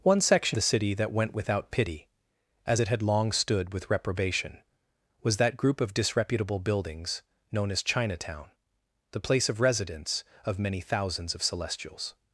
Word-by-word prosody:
One 195 Hz, +1 st, +7 dB
section 195 Hz, -, +5 dB
the 110 Hz, -, 0 dB
city 105 Hz, -1 st, +3 dB
that 110 Hz, +2 st, -1 dB
went 110 Hz, +1 st, 0 dB
without 105 Hz, -2 st, -2 dB
pity, 80 Hz, -3 st, -2 dB, 0.6 s
as 115 Hz, 0 st, +3 dB
it 115 Hz, -3 st, +2 dB
had 120 Hz, -2 st, 0 dB
long 105 Hz, +1 st, +2 dB
stood 95 Hz, -3 st, +1 dB
with 95 Hz, -, -7 dB
reprobation, 95 Hz, -2 st, -1 dB, 0.6 s
was 110 Hz, -3 st, +2 dB
that 120 Hz, 0 st, +3 dB
group 135 Hz, +1 st, +2 dB
of 120 Hz, -6 st, -1 dB
disreputable 110 Hz, -1 st, 0 dB
buildings 90 Hz, -4 st, -3 dB, 0.3 s
known 100 Hz, -2 st, -1 dB
as 95 Hz, -1 st, +1 dB
Chinatown, 110 Hz, -8 st, -2 dB, 0.6 s
the 110 Hz, -, -6 dB
place 130 Hz, +6 st, +3 dB
of 115 Hz, -, -6 dB
residence 100 Hz, -12 st, +1 dB, 0.2 s
of 105 Hz, -2 st, -2 dB
many 100 Hz, -2 st, -2 dB
thousands 85 Hz, -3 st, -2 dB
of -, -, -11 dB
Celestials. -, -, -3 dB
105 Hz, 160 wpm, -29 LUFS, 95-115 Hz, 0.6 s, One